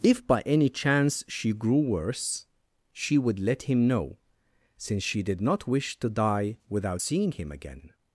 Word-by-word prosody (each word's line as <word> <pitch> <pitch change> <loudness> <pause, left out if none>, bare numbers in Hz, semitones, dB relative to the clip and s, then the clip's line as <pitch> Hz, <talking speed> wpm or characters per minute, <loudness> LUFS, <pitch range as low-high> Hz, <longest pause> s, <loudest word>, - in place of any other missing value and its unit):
If 250 0 +5
by - - +3
any 145 -1 +4
chance 140 0 +2
she 110 -1 -2
grew 115 +6 +2
worse 120 -10 -2 0.4
she 150 - 0
would 115 -7 +1
let 120 +7 -1
him 125 -4 +3
know, 110 - -1 0.6
since 100 -3 -4
she 105 +1 -1
did 95 0 -3
not 135 - 0
wish 135 +3 -1
to 120 - -1
die 105 0 0
without 100 -3 -3
seeing 175 - 0
him 80 - -10
again. 70 -1 -16
115 Hz, 170 wpm, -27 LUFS, 100-140 Hz, 0.6 s, If